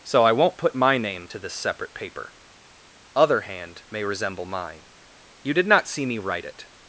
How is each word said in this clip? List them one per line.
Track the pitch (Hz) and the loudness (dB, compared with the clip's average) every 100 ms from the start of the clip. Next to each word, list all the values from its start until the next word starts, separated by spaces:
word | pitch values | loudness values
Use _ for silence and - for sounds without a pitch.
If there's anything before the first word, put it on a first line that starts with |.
So, | - 131 | 4 6
I | 113 | 6
won't | 117 170 - | 6 2 2
put | - | -2
my | 131 131 135 | 2 2 4
name | 104 92 87 | -2 -6 -12
to | 104 | -12
this | 92 | -10
separate | - 101 - - | -6 -6 -4 -10
paper. | - 92 - - - - - - - - - - - | -10 -10 -10 -14 -18 -20 -20 -20 -20 -20 -20 -4 4
Other | 151 120 | 4 4
hand | - 92 85 85 - | -2 -12 -12 -16 -12
may | 110 | -6
resemble | 101 101 101 92 90 | -4 -4 -4 -6 -6
mine. | 95 85 80 - - - - - - | -6 -8 -14 -20 -20 -20 -20 -20 -10
You | 135 | -2
did | 151 185 | 0 4
not | 208 - | 4 2
see | - 131 | -6 -4
me | 113 | -4
write | 95 87 73 | -4 -6 -8
it. | - - - | -16 -20 -20